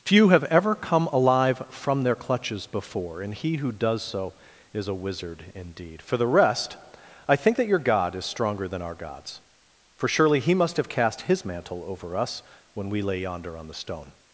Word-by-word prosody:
Few 205 +1 +8
have 180 -3 +7
ever 185 +7 +4
come 165 -4 +1
alive 130 0 +4
from 135 0 -2
their 125 -2 +2
clutches 125 -7 -4
before, 85 0 -7
and 100 +1 -7
he 160 +8 -3
who 135 -4 -3
does 115 +1 -1
so 100 -5 -6 0.4
is 105 -1 -6
a 100 - -2
wizard 90 -2 -9
indeed. 85 -4 -15
For 125 - -2
the 120 0 +1
rest - - +3 0.5
I 140 - +7
think 220 - +2
that 250 -3 +1
your 195 -2 +4
God 90 - +1
is 95 - -6
stronger 105 -5 -3
than 95 -1 -7
our 85 0 -8
gods, - - -12 0.6
for - - -2
surely 150 -3 +4
He 175 +6 +3
must 170 -2 +1
have 150 - 0
cast 115 -3 0
His 185 - 0
mantle 90 -1 -9
over 90 -2 -9
us - - -3 0.3
when 100 -1 -7
we 105 0 -2
lay 95 -2 -3
yonder 90 -2 -8
on 80 -1 -14
the 80 - -15
stone. - - -10
110 Hz, 200 wpm, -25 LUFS, 90-140 Hz, 0.6 s, Few